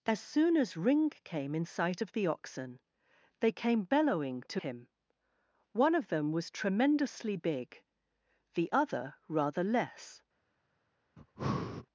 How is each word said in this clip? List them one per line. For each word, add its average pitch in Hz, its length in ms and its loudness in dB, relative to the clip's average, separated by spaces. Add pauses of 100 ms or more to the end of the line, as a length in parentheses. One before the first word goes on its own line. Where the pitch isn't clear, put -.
As 220 160 2
soon 320 380 4
as 269 180 2
Ring 285 360 2 (120)
came 143 300 -4
in 160 100 0
sight 175 380 -2
of 214 140 -6
the 208 120 0
oxen 131 540 -6 (600)
they 226 100 4
came 233 320 0
bellowing 175 640 0
to - 140 -6
him; 123 340 -6 (840)
one 294 240 4
of 294 140 -2
them 156 240 0
was 165 180 -2
tremendously 233 880 0
big, 147 480 -6 (720)
the 170 180 0
other 143 420 0 (140)
rather 151 340 0
less. 202 600 -4 (1700)